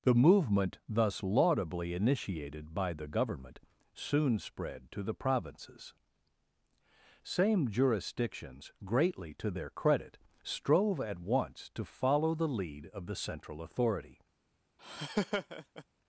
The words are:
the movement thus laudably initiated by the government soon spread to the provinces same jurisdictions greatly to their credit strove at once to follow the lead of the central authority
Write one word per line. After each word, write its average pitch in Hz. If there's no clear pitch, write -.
the 123
movement 120
thus 107
laudably 95
initiated 80
by 90
the 78
government 76
soon 143
spread 69
to 104
the 104
provinces -
same 185
jurisdictions 110
greatly 101
to 107
their 82
credit -
strove 180
at 104
once 98
to 113
follow 147
the 160
lead 82
of 90
the 98
central 78
authority 87